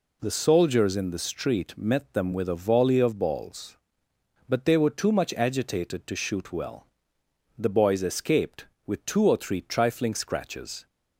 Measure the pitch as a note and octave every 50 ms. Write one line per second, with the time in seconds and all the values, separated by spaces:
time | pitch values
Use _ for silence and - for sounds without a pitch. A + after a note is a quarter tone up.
0 | _ _ _ _ - G#2 - - - - D#3 E3+ F3+ D3+ B2 A#2+ G#2 G2 F#2 G2+
1 | F#2+ F2+ E2+ E2+ - - - - - C#3+ B2 F#2+ D#2+ - - - G2 G#2+ B2+ C#3+
2 | - _ _ G#2 F#2 F#2 F2+ F#2 F#2 F2+ F2 E2+ F2+ G#2 A2+ A#2+ B2+ C3 C3 B2+
3 | B2 A#2+ A2 G2 F#2 D#2+ D2 B1+ G2+ F#2 - - - - - _ _ _ _ _
4 | _ _ _ _ _ _ _ _ _ - C3 B2+ - E3 D#3+ D#3+ D3+ D3+ - -
5 | - G#3 A3 G3+ E3+ - - - A#2 B2+ C3 C3+ B2 - - F#2 F2 _ - E2+
6 | _ - G2 - - - G#2 F#2+ - - - E2 C#2+ A#1+ A1 - _ _ _ _
7 | _ _ _ _ _ _ _ _ _ _ _ - G#2+ A2 G2 A2 G#2+ G2+ G2 F#2+
8 | F#2 F2 - - _ - D#3+ C3 E2 - _ - - _ _ _ _ - G#2 -
9 | _ - - G3+ A3 F#3 B2 - - - G2+ F2+ - _ - - A#2 A#2+ - -
10 | B2+ A2+ G#2+ - - - - C#2+ - - - C2 B1 - - - - _ _ _
11 | _ _ _